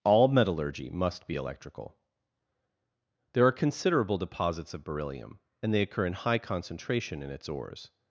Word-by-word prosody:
All 105 +5 +9
metallurgy 80 - +2
must 90 +3 -3
be - - -4
electrical. - - -9 1.4
There 125 - +7
are 130 - +8
considerable 145 - +2
deposits 85 -2 -3
of - - -10
beryllium, 75 -4 -7 0.2
and 110 - 0
they 105 -1 +4
occur 100 -1 -1
in 90 - -3
high 115 +5 +1
concentration 90 - -4
in 70 - -9
its 70 - -11
ores. - - -9
90 Hz, 150 wpm, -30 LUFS, 80-115 Hz, 1.4 s, All